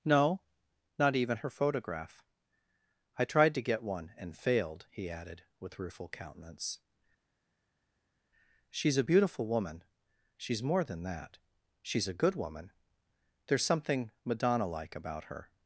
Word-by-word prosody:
"No 150 +5 +5 0.6
not 140 -1 +5
even 120 -2 +2
her 140 - -5
photograph. 120 - -2 0.9
I 125 - +3
tried 155 +4 +6
to 130 - 0
get 115 -1 0
one 95 -7 -6
and 85 -4 -11
failed," 90 -10 0
he 95 -5 -7
added, 85 0 -11 0.2
with - - -12
rueful - - -8
countenance. 80 -2 -8 1.9
"She's 150 -3 +2
a 135 - +6
beautiful 170 - +4
woman 95 -8 -2 0.5
she's 120 -2 -3
more 175 +7 +2
than 85 - -8
that 85 -6 -8 0.4
she's - - 0
a - - -7
good - - +4
woman. - - -7 0.8
There's 140 -2 +3
something 145 -8 +1
Madonna 120 -1 +2
like 80 -2 -7
about 80 -1 -8
her." - - -12
120 Hz, 135 wpm, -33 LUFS, 85-140 Hz, 1.9 s, tried